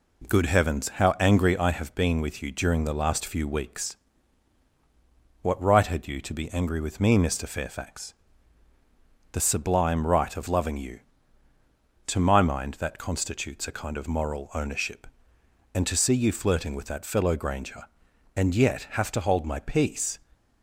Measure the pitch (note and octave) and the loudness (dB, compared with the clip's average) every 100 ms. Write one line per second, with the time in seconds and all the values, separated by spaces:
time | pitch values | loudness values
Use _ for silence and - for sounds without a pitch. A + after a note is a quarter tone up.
0 | _ _ - F#2+ D#2+ F#2 D#2+ C#2+ - - | _ _ 2 2 4 4 4 -2 -6 2
1 | F#2 - F#2 G2+ F2+ F#2 F2+ E2+ D#2 - | 2 4 4 6 4 2 0 0 -6 -2
2 | F2+ E2 D2+ - C#2+ - F2+ E2 D2+ D2+ | 0 0 -2 -6 -10 -2 2 2 0 0
3 | D#2 D#2+ - E2 D2 D2 C2 - - - | -2 -2 -4 -4 -2 -4 -6 -8 -10 -10
4 | _ _ _ _ _ _ _ _ _ _ | _ _ _ _ _ _ _ _ _ _
5 | _ _ _ _ F2 F2+ F#2 G#2 F#2+ E2 | _ _ _ _ -2 0 6 6 6 -4
6 | - C2+ - D#2 D#2+ F2 F2 D#2+ D#2 - | -4 -10 -8 -8 -4 -2 -2 -2 -6 0
7 | G#2 A2+ E2 - - - C2 - - - | 4 4 4 -2 -6 -8 -8 -10 -14 -16
8 | - _ _ _ _ _ _ _ _ _ | -18 _ _ _ _ _ _ _ _ _
9 | _ _ _ - - E2 D2+ F2+ E2 E2 | _ _ _ -4 0 0 2 2 2 2
10 | D#2 E2+ D2 - D#2 F2 D#2 C#2+ B1+ A#1+ | 2 2 2 -6 -2 0 0 -6 -10 -14
11 | _ _ _ _ _ _ _ _ _ _ | _ _ _ _ _ _ _ _ _ _
12 | - F#2+ F2+ G2+ F2 C2+ C#2 - D#2+ - | -4 2 6 6 6 0 -6 -6 -8 -6
13 | - E2+ - - - C#2 - - D2+ D2 | -8 -6 -6 -8 -10 -10 -10 -8 -8 -8
14 | C#2 D#2+ D2+ D2 C#2 D#2 D2 C#2+ - - | -4 -2 -2 -6 -6 -6 -4 -4 -6 -10
15 | - _ _ _ _ _ _ F#2+ F2+ E2 | -20 _ _ _ _ _ _ -2 0 0
16 | - B2+ A#2 - G#2 E2+ D#2 C#2 - D2 | 2 2 2 0 0 0 -2 -8 -8 -10
17 | - G#2+ F2+ D#2+ D2 C#2 B1+ - - _ | -4 0 0 0 -2 -6 -10 -14 -20 _
18 | _ _ _ - F#2+ F#2+ B2+ - - - | _ _ _ 0 2 4 2 2 -8 -6
19 | G#2 A#2 G#2 F#2 D2+ C#2+ - D#3 D3 - | -4 -2 0 0 0 -6 -2 0 0 -2
20 | - - _ _ _ _ | -8 -8 _ _ _ _